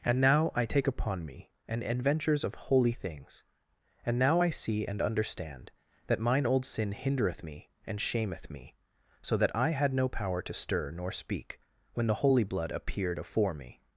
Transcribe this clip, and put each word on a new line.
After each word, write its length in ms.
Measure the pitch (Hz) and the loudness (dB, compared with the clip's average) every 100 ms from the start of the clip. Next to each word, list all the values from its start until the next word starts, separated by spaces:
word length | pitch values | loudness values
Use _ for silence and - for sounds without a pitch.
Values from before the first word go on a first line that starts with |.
And 160 | 143 127 | 0 2
now 320 | 135 151 160 | 4 4 2
I 100 | - | 0
take 220 | 117 143 135 | 0 2 2
upon 380 | - 113 92 | 0 0 -2
me 260 | 80 65 - _ - | -6 -10 -18 _ -6
an 160 | 113 | -4
adventures 600 | 107 123 131 151 156 151 | -2 0 2 2 2 2
of 120 | 104 | 0
holy 360 | - - 131 120 | -6 2 4 4
things, 520 | 120 92 76 67 - _ _ _ _ _ _ | 0 -6 -8 -16 -20 _ _ _ _ _ _
and 120 | - 120 | -2 2
now 240 | 131 175 | 4 4
I 100 | 175 | 2
see 360 | - - 107 - | 0 -2 -2 -2
and 160 | 101 | 0
understand 720 | 87 107 107 - 80 67 - _ _ _ - | 0 2 -2 -4 -8 -10 -16 _ _ _ -2
that 120 | 113 | 0
mine 260 | 117 135 131 | 2 2 4
old 200 | 131 127 | 2 0
sin 280 | - 104 | -2 -2
hindereth 500 | 95 131 135 98 85 | -2 -2 0 0 -2
me 280 | 82 73 - _ - | -10 -12 -18 _ -8
and 140 | 104 | -4
shameth 500 | - 117 110 85 - | -2 -2 -2 -4 -8
me, 260 | 71 62 _ _ _ _ _ | -12 -14 _ _ _ _ _
so 140 | - 107 | -2 2
that 180 | 104 - | 2 2
I 140 | 135 | 0
had 220 | 139 139 | 2 0
no 160 | 131 131 | 2 0
power 340 | - 101 90 | 0 -2 -2
to 120 | - | -4
stir 360 | 87 - 90 73 | -8 -2 -2 -2
nor 200 | 82 90 | -4 -6
speak 480 | - - 87 - - _ _ _ | -6 -6 -6 -6 -20 _ _ _
when 120 | - 113 | -2 0
the 100 | 107 | 2
holy 280 | 139 131 | 4 4
blood 280 | 98 92 82 | 2 -2 -2
appeared 460 | 73 - 107 90 85 | -4 -4 -2 -2 -4
afore 360 | 73 - 101 | -4 0 0
me. 280 | 78 64 - _ | -2 -12 -18 _